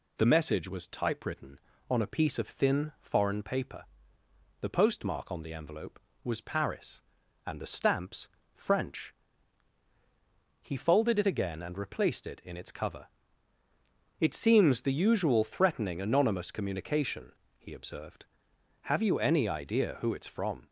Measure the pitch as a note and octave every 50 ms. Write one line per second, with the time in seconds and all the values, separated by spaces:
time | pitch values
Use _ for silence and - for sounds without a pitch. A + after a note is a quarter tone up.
0 | _ _ _ - A2 A#2 D3 E3 D#3 - A2+ F#2 D2+ F#2+ F#2 F#2 - - - -
1 | - E2+ - - - E2 E2 - - C2+ C#2 - _ _ _ _ _ _ B2+ A#2
2 | G#2+ - - - D#3+ C#3+ - - G#2+ - - - C#3 C3+ C3+ C#3+ D3+ D3+ - _
3 | _ - - A2 G2+ G2+ G2+ G#2 G2+ - C3 C3+ C3+ _ - - - - - _
4 | - _ _ _ _ _ _ _ _ _ _ _ - - - - G3+ A#3 - -
5 | - G2 D#2+ C#2 - - F#2 E2 D#2 D#2+ D#2+ D#2+ D#2 D2 D2+ D#2 E2+ - _ -
6 | _ _ _ _ _ B2 A#2 - - - - D#3 D3+ A2+ D#2 - - - - -
7 | _ _ _ _ _ _ _ _ _ - D#2 D2+ D2+ - - - - G#3+ F3 F#2+
8 | F2+ - - - - - _ _ _ _ _ _ - - G3 F#3 G2+ C#2+ - -
9 | - - _ _ _ _ _ _ _ _ _ _ _ _ _ _ _ _ _ _
10 | _ _ _ _ _ _ _ _ _ _ _ _ _ - C#3+ B2+ - - E3+ G#3+
11 | A3 A#3 A#3 G3+ G3 G3+ C#3+ A#2+ G2 E2+ D#2 D#2 E2+ F2 F2+ F#2+ G2+ - - -
12 | G#3 F3 - - - - - - _ F2+ F2 F2 F#2 - - - A2+ G2+ - C#2
13 | C2+ - _ _ _ _ _ _ _ _ _ _ _ _ _ _ _ _ _ _
14 | _ _ _ _ D#3+ D3+ - - - A3+ A#3 A3 F#3+ D3+ B2+ - - C#3 C3+ C#3+
15 | F#3 A3 A#3 F#3+ F3+ D3+ B2 A2 G#2+ - - - F#3 F3+ - - A2 F#2 E2+ E2+
16 | G2 G#2 B2 C#3 C#3 A#2 G2 F#2 F2 - - - G2+ G2 F#2+ F#2+ - - D3 D#3
17 | C#3 - - - B1+ B1 _ _ _ _ _ _ _ - D2+ C#2+ - - - D2+
18 | D2+ E2 - _ - _ _ _ _ _ _ _ _ _ _ _ _ - C#3+ E3+
19 | A3 G#3 D#3+ A2 G#2 B2 E3 D#3+ A#2+ G2 D#2+ D#2 D2 D2 G#2 B2+ A#2+ E2 - -
20 | - A#2 G#2 - - - - - F#2+ G#2+ F2+ B1 - _